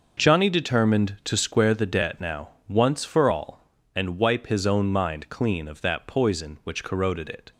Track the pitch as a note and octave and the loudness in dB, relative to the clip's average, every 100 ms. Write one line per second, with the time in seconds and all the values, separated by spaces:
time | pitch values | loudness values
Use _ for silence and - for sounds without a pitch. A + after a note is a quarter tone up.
0 | _ - D3+ E3 G3 F3 C#3+ A#2+ A2 G#2+ | _ 0 4 4 4 0 0 2 4 2
1 | G2+ G2+ - G#2+ - - A2 A2 G#2 F#2+ | 0 -4 -6 -4 0 2 2 2 0 0
2 | E2 - F2 D2+ D2+ _ - G2+ B2+ D3 | -2 -4 -8 -8 -12 _ -2 2 2 0
3 | - D#3+ C3 D#2+ - - _ _ _ F#2+ | -2 2 2 2 -6 -18 _ _ _ -6
4 | F#2+ F2+ A2+ A#2+ - G#2+ G2 G2+ G2+ F#2+ | -4 0 0 0 -2 -2 2 0 2 0
5 | F2 D#2 - - A#2+ F2+ D2+ D2+ F#2 D#2+ | -2 -6 -12 -4 -2 -2 -6 -6 -4 -4
6 | - C3+ A#2+ E2 D#2 D2+ - D#2+ - F#2 | -4 0 0 0 -8 -12 -10 -10 -6 -2
7 | F#2+ E2+ D2+ - - | -2 -2 -8 -14 -18